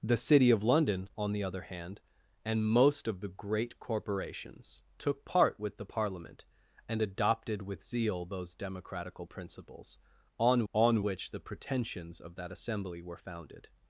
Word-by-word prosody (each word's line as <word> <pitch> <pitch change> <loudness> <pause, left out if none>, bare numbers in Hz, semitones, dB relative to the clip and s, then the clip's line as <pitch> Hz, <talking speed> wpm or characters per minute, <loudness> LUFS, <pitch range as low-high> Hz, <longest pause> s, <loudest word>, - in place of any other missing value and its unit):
The 120 +2 +3
city 130 +1 +7
of 110 -4 +6
London, 110 - +3
on 105 -1 -1
the 105 0 -1
other 95 -1 -4
hand, 90 +3 -10 0.4
and 110 0 +1
most 125 +5 +5
of 100 -5 -3
the 100 - -4
great 105 +5 -3
corporations, 105 -3 -5 0.2
took 140 -1 -2
part 180 - +4
with 105 -1 -5
the 105 - -8
parliament, 95 -5 -5 0.4
and 110 -1 +1
adopted 110 +1 0
with 100 0 -8
zeal 110 -7 -1
those 90 -1 -7
democratical 90 -2 -8
principles, 90 0 -12 0.4
on 120 0 +5
on 115 0 +5
which 100 -2 -3
the - - -7
pretensions 105 - -5
of 85 0 -14
that 90 0 -8
assembly 95 -4 -5
were 85 +1 -10
founded. 85 -5 -13
105 Hz, 155 wpm, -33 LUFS, 90-115 Hz, 0.4 s, city